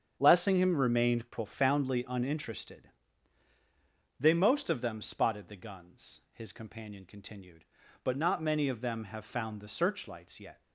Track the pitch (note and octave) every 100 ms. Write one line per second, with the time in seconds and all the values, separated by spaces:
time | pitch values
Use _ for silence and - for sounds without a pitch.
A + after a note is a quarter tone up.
0 | _ _ C#3 F3 - F#3 F#3 D#3+ B2+ A#2+
1 | A#2+ A#2+ - - G#2+ - C3 D3 C3+ B2
2 | B2 B2+ B2+ D3+ - G#2 - E2+ - _
3 | _ _ _ _ _ _ _ _ _ _
4 | _ _ D3 E3+ G3 C#4+ - C3 A#2 A2
5 | - - A#2+ G#2 F#2 G2+ G#2+ F#2+ F2 -
6 | - - _ - A2+ - A2 A2+ G#2+ G2+
7 | F#2 G#2 - G#2 F#2 E2 _ _ - -
8 | - C3 E3 F#3 D#3+ D3+ C#3+ A2+ B2 A2+
9 | G#2 A2 - B2 A2+ G#2+ G#2 - F#3 G#3
10 | - F2 F2 - G2 - _